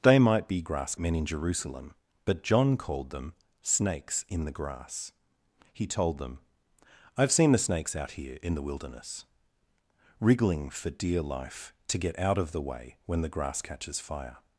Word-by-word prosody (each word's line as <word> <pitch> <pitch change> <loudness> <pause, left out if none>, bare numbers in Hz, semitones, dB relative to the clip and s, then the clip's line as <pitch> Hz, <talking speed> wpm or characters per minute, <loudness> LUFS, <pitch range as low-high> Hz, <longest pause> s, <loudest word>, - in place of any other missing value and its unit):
They 130 0 +11
might 110 -4 +6
be 90 -3 -2
grass 70 -4 -3
men 85 -1 0
in 80 -1 0
Jerusalem, 75 -4 -4 0.3
but - - 0
John 130 +4 +5
called 70 - -6
them 70 +3 -10 0.3
"snakes - - +2
in 80 -3 -3
the 75 - -5
grass." 70 -3 -7 0.6
He - - -4
told 85 -2 0
them: 65 +2 -10 0.8
"I've 135 +1 +5
seen 150 0 +8
the - - +9
snakes 85 -8 0
out - - -5
here 65 -1 -11
in 85 -1 -1
the 75 - -3
wilderness, 70 -3 -8 1.0
wriggling 110 - +4
for - - -6
dear 90 -2 -1
life 65 -2 -8
to - - +1
get 85 -2 -3
out 95 +2 +2
of 90 -5 0
the 75 - -3
way 65 -3 -9
when 85 -1 -1
the 80 - -3
grass - - -3
catches - - -6
fire. 65 -4 -9
80 Hz, 175 wpm, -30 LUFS, 70-95 Hz, 1.0 s, They